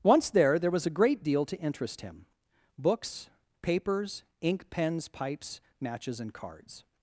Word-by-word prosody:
Once 260 Hz, +10 st, +7 dB
there, 160 Hz, -7 st, +7 dB
there 175 Hz, +1 st, +1 dB
was 180 Hz, -1 st, +1 dB
a -, -, +3 dB
great 220 Hz, -, +4 dB
deal 145 Hz, -1 st, +2 dB
to 190 Hz, +6 st, -7 dB
interest 145 Hz, -8 st, -4 dB
him -, -, -14 dB, 0.5 s
books, -, -, -1 dB, 0.3 s
papers, 195 Hz, +3 st, -1 dB, 0.2 s
ink, 175 Hz, +2 st, -1 dB
pens, 165 Hz, -1 st, -2 dB
pipes, 135 Hz, +2 st, -7 dB, 0.2 s
matches 120 Hz, -1 st, -6 dB
and 110 Hz, -2 st, -8 dB
cards. -, -, -14 dB
165 Hz, 155 wpm, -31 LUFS, 140-190 Hz, 0.5 s, Once